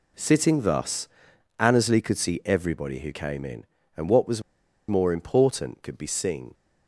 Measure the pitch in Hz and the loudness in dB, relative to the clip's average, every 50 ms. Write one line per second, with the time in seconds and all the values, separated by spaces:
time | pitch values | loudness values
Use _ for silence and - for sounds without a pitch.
0 | _ _ _ - - - 156 151 - 165 160 147 110 92 76 67 - - - - | _ _ _ -10 2 2 2 4 4 2 2 2 2 0 0 0 -2 -6 -8 -8
1 | - _ _ _ _ _ _ _ _ _ _ - 110 117 123 120 107 113 117 110 | -10 _ _ _ _ _ _ _ _ _ _ 2 4 6 6 4 4 4 2 2
2 | - - 104 - - 90 87 - _ - 98 90 85 87 78 71 73 69 67 65 | 2 0 -2 -2 -2 -4 -4 -4 _ 0 0 0 0 -4 -4 -4 -6 -8 -8 -8
3 | 73 76 69 - 76 73 71 69 69 67 58 55 - _ _ _ _ _ _ - | -8 -10 -10 -8 -8 -6 -6 -6 -8 -10 -10 -12 -16 _ _ _ _ _ _ -8
4 | 80 85 113 127 - - 117 110 - _ _ _ _ _ _ _ _ - 104 95 | 0 2 4 2 4 2 -4 -6 -6 _ _ _ _ _ _ _ _ 0 0 2
5 | 92 90 85 85 - - - 127 135 131 - - - 62 - _ - - 67 - | 2 2 0 -2 -4 0 4 4 4 4 2 -4 -10 -10 -12 _ -14 -16 -12 -12
6 | 76 - - - - 95 82 65 64 57 - _ _ _ _ _ _ | -10 -8 -6 -4 -4 -4 -6 -6 -10 -16 -18 _ _ _ _ _ _